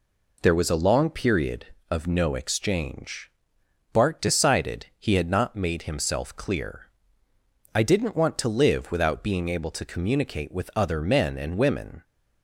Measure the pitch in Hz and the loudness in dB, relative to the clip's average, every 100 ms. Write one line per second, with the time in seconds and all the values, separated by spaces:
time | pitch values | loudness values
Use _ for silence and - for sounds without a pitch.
0 | _ _ _ _ 92 85 85 82 87 123 | _ _ _ _ 4 4 2 2 4 4
1 | 156 - 123 98 65 60 - - _ 82 | 2 0 0 2 0 -6 -12 -20 _ -4
2 | 85 87 82 65 - - - 90 69 - | 0 0 0 -2 -4 -4 -2 -2 -4 -10
3 | - - - _ _ _ _ _ _ 110 | -12 -14 -14 _ _ _ _ _ _ 2
4 | 139 156 196 - 151 113 67 57 - _ | 2 0 -2 2 4 2 0 -8 -12 _
5 | - 92 85 98 120 101 90 82 - 73 | 0 2 2 0 0 -2 -4 -4 -6 -6
6 | - 67 62 - - 90 50 - - _ | -2 -4 -6 -10 -4 -4 -4 -12 -20 _
7 | _ _ _ _ _ _ _ 107 113 202 | _ _ _ _ _ _ _ 0 4 4
8 | 233 160 160 - 120 110 139 69 - 85 | 2 0 0 0 -2 4 4 2 -2 0
9 | 80 73 107 92 87 87 80 - - - | 0 0 -2 -2 -2 -4 -6 -8 -8 -4
10 | 90 143 135 78 73 90 - - 90 80 | 0 0 -2 -6 -6 -6 -4 -2 0 0
11 | 80 139 80 67 73 90 139 71 52 - | 2 2 2 -2 -6 0 0 0 -8 -16
12 | _ _ _ _ | _ _ _ _